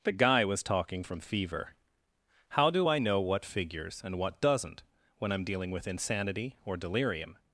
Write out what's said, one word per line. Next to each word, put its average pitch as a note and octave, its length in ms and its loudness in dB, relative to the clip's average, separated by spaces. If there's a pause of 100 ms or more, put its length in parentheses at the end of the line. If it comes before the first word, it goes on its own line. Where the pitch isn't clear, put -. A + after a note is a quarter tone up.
The G#2+ 80 2
guy B2 340 6
was G2 180 0
talking F#2 400 0
from F2 180 -6
fever. F2 560 -4 (760)
How D3 200 4
do F3 180 2
I D3+ 120 4
know G#2 240 2
what F#2+ 240 0
figures E2 580 -6
and F#2 160 -6
what F#2+ 220 -4
doesn't C3+ 420 0 (360)
when G#2 120 -2
I'm G2 140 0
dealing F#2 260 -2
with F2+ 160 -4
insanity G2+ 760 -4
or F#2 100 -4
delirium?" F2 640 -4 (160)